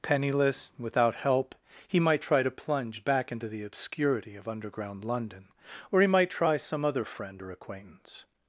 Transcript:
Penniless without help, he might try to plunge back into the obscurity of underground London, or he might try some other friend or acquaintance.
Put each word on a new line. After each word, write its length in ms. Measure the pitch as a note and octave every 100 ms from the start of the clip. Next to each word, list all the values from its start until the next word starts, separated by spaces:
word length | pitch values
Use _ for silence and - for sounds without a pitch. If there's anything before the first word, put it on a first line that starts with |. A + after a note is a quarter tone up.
Penniless 680 | - C#3+ C#3 C#3+ C#3 C3+ - -
without 380 | A#2 B2+ A#2
help, 400 | A2+ C#3 B2+ - - _ - -
he 120 | F3+
might 220 | E3 D3+
try 220 | - C#3
to 80 | C3
plunge 520 | - - C#3+ A#2 A2
back 280 | - C3+ B2+
into 160 | A#2+ A2
the 160 | G#2+
obscurity 720 | G#2 - - - C#3+ A#2+ G#2+
of 120 | G2+ G#2
underground 560 | A2 G#2 A2 G2+ G2+
London, 400 | A2 A#2+ A2+ F#2+ G2 _ - - -
or 100 | F#3+
he 60 | G3
might 220 | F#3+ F3+
try 280 | - E3 D3+
some 260 | - D3+
other 220 | D3 C3
friend 360 | A2 - G2+ F#2+
or 80 | F#2
acquaintance. 720 | F2+ - G2 G2+ F#2 - - - _